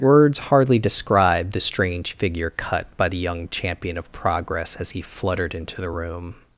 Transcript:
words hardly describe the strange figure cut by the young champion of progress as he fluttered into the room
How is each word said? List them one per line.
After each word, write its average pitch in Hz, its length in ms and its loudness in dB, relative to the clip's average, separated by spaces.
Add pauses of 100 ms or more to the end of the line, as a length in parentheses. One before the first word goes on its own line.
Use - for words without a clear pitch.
words 147 380 6
hardly 131 400 4
describe 95 720 2
the 101 80 -4
strange 87 580 -2
figure 82 400 -2
cut - 300 -4 (100)
by 92 100 2
the 90 120 -4
young 85 300 -6
champion 87 500 -6
of - 120 -14
progress 85 680 -4
as - 120 -2
he 90 120 -6
fluttered 90 500 -4
into 82 260 -10
the 90 120 -6
room 85 480 -8 (200)